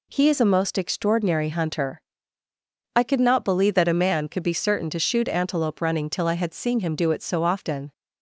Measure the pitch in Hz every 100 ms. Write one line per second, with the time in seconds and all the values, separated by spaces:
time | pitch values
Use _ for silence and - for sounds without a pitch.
0 | _ - 285 294 214 190 190 - 180 -
1 | 208 226 202 160 151 165 160 - 135 156
2 | _ _ _ _ _ _ _ _ _ -
3 | 240 262 247 262 - 185 202 185 170 170
4 | 185 165 151 185 170 170 - 208 160 170
5 | - 233 233 180 180 175 156 - 165 160
6 | 151 - 165 170 170 - 247 240 180 156
7 | 165 151 - 170 170 190 - 143 143 _
8 | _ _